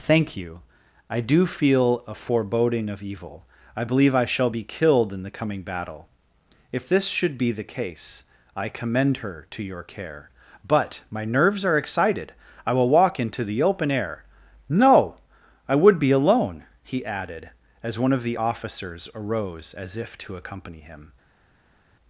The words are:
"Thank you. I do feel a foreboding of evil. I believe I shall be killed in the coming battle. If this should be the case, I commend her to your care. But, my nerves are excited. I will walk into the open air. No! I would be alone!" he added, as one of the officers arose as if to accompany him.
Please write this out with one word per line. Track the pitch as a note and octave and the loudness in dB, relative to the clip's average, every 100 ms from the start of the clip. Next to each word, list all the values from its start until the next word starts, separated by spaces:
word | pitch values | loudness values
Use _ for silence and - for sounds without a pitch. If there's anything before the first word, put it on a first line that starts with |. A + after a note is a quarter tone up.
"Thank | - D#3+ D#3 | 4 4 4
you. | G2 F2 E2+ - _ _ _ _ | -6 -12 -14 -20 _ _ _ _
I | A2+ | -6
do | A2+ D#3 | 2 4
feel | F3+ - C#3+ C3 B2 A#2+ - | 2 2 4 4 4 2 -4
a | |
foreboding | G#2+ - A#2+ G2+ A#2 A#2+ A#2 G#2+ | -12 -2 0 0 0 2 0 -4
of | G2 | -6
evil. | G2 G2 G#2+ D2+ _ _ - | -10 -10 -12 -16 _ _ -14
I | - | -8
believe | A#2 B2+ C#3 | 0 4 4
I | B2+ | 4
shall | A#2 - B2 | 0 0 0
be | A2+ | -2
killed | G#2 - D#3+ C3 G#2+ | -10 2 4 4 2
in | G2 | -4
the | F#2+ | -10
coming | - G#2+ G2 | -8 -8 -6
battle. | F#2 F2+ E2+ D#2 - _ _ _ _ _ _ | -8 -8 -8 -12 -18 _ _ _ _ _ _
If | B2+ - | -8 0
this | F#3+ F#3+ | 0 0
should | - F3 B2+ | -2 -2 0
be | B2 | -2
the | G#2+ | -2
case, | G#2 - G2+ E2 - - _ _ _ | -8 -8 -8 -8 -12 -12 _ _ _
I | G2 G#2+ | -8 -8
commend | - A#2 A#2+ C#3 B2+ | -6 -2 2 2 0
her | G#2 D#2+ - | -6 -12 -14
to | - | -10
your | G2 F2+ | -8 -10
care. | E2+ - F2 D2 C#2+ _ - - | -12 -12 -12 -14 -18 _ -20 -20
But, | - D3+ - - _ | 2 2 2 -8 _
my | G#2+ | -8
nerves | A2 B2 F3+ G#3 | -2 2 2 2
are | F#3+ D3+ | 0 0
excited. | - - G3+ D3+ D#2 - - - | 0 0 0 0 -8 -16 -20 -8
I | - | -2
will | B2+ B2 | 2 6
walk | D3+ F#3 - | 6 6 2
into | A2+ - | -4 -4
the | G#2 G#2+ | -4 0
open | E3+ F#3+ D3+ | 0 0 -2
air. | C3+ F2 D2 _ _ _ - - | -2 -4 -10 _ _ _ -20 -2
No! | E3 C4+ A3+ F#2+ - _ _ _ _ - | 4 6 6 4 -8 _ _ _ _ -2
I | |
would | C#3 G3 F3 | 6 6 6
be | C#3 | 2
alone!" | C3+ D3 A#3+ G#2+ D#2+ - _ | 4 4 2 0 -6 -18 _
he | - B2+ | -8 -8
added, | A2 G2+ F2+ E2 - _ _ _ | -6 -8 -8 -12 -16 _ _ _
as | A#2 A2+ | -8 -2
one | C3 | 0
of | C3 | 0
the | A#2 | -2
officers | A#2+ A2+ A#2 G#2+ - F#2+ E2+ - | -2 -2 -2 -8 -10 -12 -12 -14
arose | A2 G#2 A2+ G2 E2 D#2+ | -10 -4 -4 -4 -10 -14
as | - F#2 A2 | -12 -10 -10
if | G#2+ - | -10 -14
to | - | -14
accompany | F2+ - G2 F2+ D#2+ | -14 -12 -14 -14 -18
him. | D#2 D#2 D2+ _ _ _ _ _ _ _ _ _ | -18 -20 -20 _ _ _ _ _ _ _ _ _